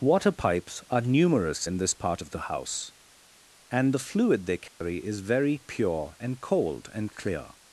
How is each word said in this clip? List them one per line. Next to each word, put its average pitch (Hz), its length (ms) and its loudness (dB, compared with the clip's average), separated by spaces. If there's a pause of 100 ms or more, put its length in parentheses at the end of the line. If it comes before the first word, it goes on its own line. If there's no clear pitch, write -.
Water 180 300 6
pipes - 580 -2
are 123 120 2
numerous 123 640 2
in 90 120 -2
this 92 160 0
part 87 280 -4
of 76 100 -12
the 85 160 -8
house, - 460 -8 (760)
and 131 240 2
the 135 60 0
fluid 160 460 2
they 90 120 0
carry - 480 -8
is 104 140 -6
very 135 480 0
pure, 80 540 -2
and 127 180 -6
cold 82 560 -2
and 107 180 -6
clear. 80 460 -6 (140)